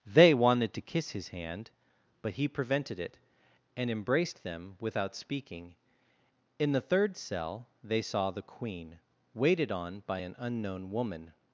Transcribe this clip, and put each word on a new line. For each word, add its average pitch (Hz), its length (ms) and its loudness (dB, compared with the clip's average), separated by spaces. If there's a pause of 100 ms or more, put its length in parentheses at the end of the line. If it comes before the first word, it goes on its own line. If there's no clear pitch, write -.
They 156 280 10
wanted 120 400 6
to 113 80 -8
kiss - 300 -6
his 95 180 -8
hand, 87 420 -10 (500)
but 107 120 -4
he 143 140 -2
prevented 131 520 -2
it, - 200 -8 (560)
and 123 140 -2
embraced 120 540 -2
them 90 360 -10
without 104 360 -2
speaking. 87 600 -10 (840)
In 147 120 2
the 135 100 2
third 196 340 2
cell 92 520 -6 (160)
they 110 180 0
saw 98 300 0
the 95 100 -8
Queen, 85 580 -10 (340)
waited 143 380 0
on 92 340 -6
by 95 140 -4
an 92 200 -8
unknown 101 540 -6
woman. 87 400 -4 (220)